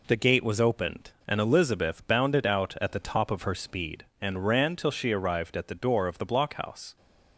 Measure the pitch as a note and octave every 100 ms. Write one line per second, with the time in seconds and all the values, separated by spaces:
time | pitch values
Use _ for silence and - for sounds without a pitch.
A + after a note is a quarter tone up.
0 | - A2+ B2+ B2+ A2+ G#2 A#2 - E2+ D#2+
1 | - _ - G#2 A2 D#3 D3+ F#2+ E2 -
2 | - A#2 C3+ C#3+ G#2 G2+ F#2+ - G2+ G2
3 | - G#2+ G#2+ F#2+ G2+ F2+ - F#2+ D#2+ E2
4 | - _ G2+ F#2 G2 B2 D3 F3 D#3 -
5 | B2 G2+ F#2 E2+ E2 E2+ - F2 B2 A2+
6 | F2+ - F#2+ A#2+ D3 - - - - -
7 | _ _ _